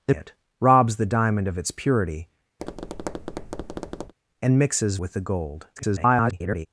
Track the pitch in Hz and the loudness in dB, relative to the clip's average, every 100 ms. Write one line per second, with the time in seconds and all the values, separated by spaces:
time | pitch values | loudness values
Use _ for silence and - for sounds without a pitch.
0 | - 95 - _ _ _ 127 131 117 107 | 0 0 -2 _ _ _ 6 8 6 0
1 | 104 113 110 104 95 90 82 - 143 120 | 0 2 2 2 -2 -4 -6 -4 0 2
2 | 87 78 82 _ _ _ - - - - | 0 -4 -10 _ _ _ -12 -10 -12 -10
3 | - - - - - - - - - - | -10 -10 -10 -10 -10 -12 -10 -12 -12 -12
4 | - _ _ _ 127 131 143 - 107 98 | -14 _ _ _ 2 4 2 0 -2 -2
5 | 90 101 92 95 76 76 - - 110 98 | -4 -6 -4 -4 -4 -10 -16 -6 -2 2
6 | 120 123 117 95 90 92 78 | 4 4 2 0 -4 -4 -4